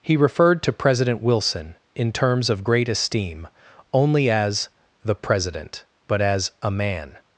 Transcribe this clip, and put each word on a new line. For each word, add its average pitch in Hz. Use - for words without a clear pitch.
He 156
referred 170
to -
President 123
Wilson 107
in 117
terms 123
of 98
great 117
esteem 90
only 143
as 104
the 107
President 87
but 101
as 98
a 107
man. 98